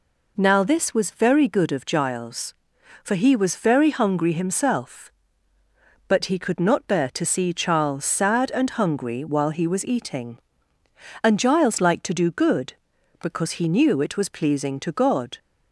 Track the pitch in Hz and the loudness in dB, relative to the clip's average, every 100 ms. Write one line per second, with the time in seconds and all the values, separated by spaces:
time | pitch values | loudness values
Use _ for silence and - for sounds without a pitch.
0 | _ _ _ - 196 196 196 330 - 226 | _ _ _ 0 4 4 4 0 0 -2
1 | 208 - 233 294 262 202 160 139 - 156 | -4 0 4 4 4 2 0 -2 -2 -2
2 | 135 123 117 113 - _ _ _ _ - | 0 -4 -8 -10 -12 _ _ _ _ -20
3 | - 196 247 254 185 - 226 254 311 - | -6 2 2 4 0 0 2 4 4 2
4 | 208 180 165 160 185 - 277 160 120 - | 0 2 0 0 -2 -2 0 -2 -6 -20
5 | - _ _ _ _ _ _ _ _ _ | -20 _ _ _ _ _ _ _ _ _
6 | _ 190 - 185 - 165 175 269 - 190 | _ -2 0 -6 -4 0 2 0 0 -2
7 | 131 - 170 - 180 170 - 165 147 139 | -2 -4 -4 -2 -2 -2 0 0 0 -4
8 | - - 196 233 254 - 254 - 190 147 | -4 -2 0 0 -2 -2 -4 0 -2 -2
9 | 123 120 156 147 147 156 165 190 - 240 | -4 -6 -4 -2 -2 -2 -2 -2 -4 -6
10 | - 135 120 120 _ _ _ _ _ _ | -6 -10 -10 -16 _ _ _ _ _ _
11 | - - 226 208 247 311 277 - 175 170 | -20 0 2 2 2 4 2 4 2 2
12 | - 175 175 - 320 175 131 _ _ _ | -4 0 0 2 0 0 -4 _ _ _
13 | _ _ 165 - 160 - 165 185 302 147 | _ _ -8 -4 -6 -2 0 2 2 2
14 | 151 - 202 - 151 143 143 135 - 160 | -2 -4 -6 -2 -2 0 -2 -6 -6 0
15 | 269 175 120 - _ _ _ | 0 0 -4 -14 _ _ _